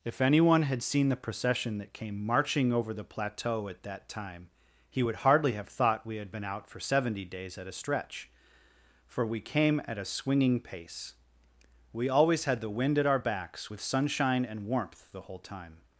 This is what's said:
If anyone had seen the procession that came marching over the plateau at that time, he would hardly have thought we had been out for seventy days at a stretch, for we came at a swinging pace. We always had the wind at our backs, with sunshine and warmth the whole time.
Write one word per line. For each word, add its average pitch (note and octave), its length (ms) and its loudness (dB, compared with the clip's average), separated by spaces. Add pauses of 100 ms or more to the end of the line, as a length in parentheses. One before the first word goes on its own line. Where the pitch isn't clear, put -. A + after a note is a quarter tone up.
If - 160 -6
anyone D#3+ 440 6
had C3 180 -2
seen C#3 280 2
the C3 60 2
procession A#2+ 640 -2
that G2+ 160 -10
came G#2 320 -6
marching B2+ 480 2
over A2+ 180 0
the G#2 120 -6
plateau A2 640 -4
at F#2 160 -12
that G2 260 -10
time, F2+ 380 -10 (420)
he B2+ 140 0
would A2+ 140 0
hardly C#3+ 360 6
have G#2 160 -6
thought - 380 0
we A2 100 -6
had G#2 160 -8
been G#2 120 -6
out G2+ 260 -6
for G#2 100 -14
seventy A#2+ 460 0
days F#2 320 -10
at F#2 100 -10
a F#2+ 40 -10
stretch, - 580 -6 (760)
for A#2+ 200 -2
we A2 160 -4
came D3+ 440 2
at A2 120 -6
a G2 80 -6
swinging C3+ 520 2
pace. - 580 -12 (760)
We A#2+ 160 -2
always D#3 380 4
had B2 160 0
the A2 80 -6
wind C3+ 280 2
at C#3+ 80 4
our C#3 120 4
backs, G#2+ 560 -4
with G#2 100 -10
sunshine C3 640 0
and G#2+ 220 -6
warmth A2 480 -4
the F#2 80 -10
whole F#2 180 -12
time. E2+ 380 -14 (220)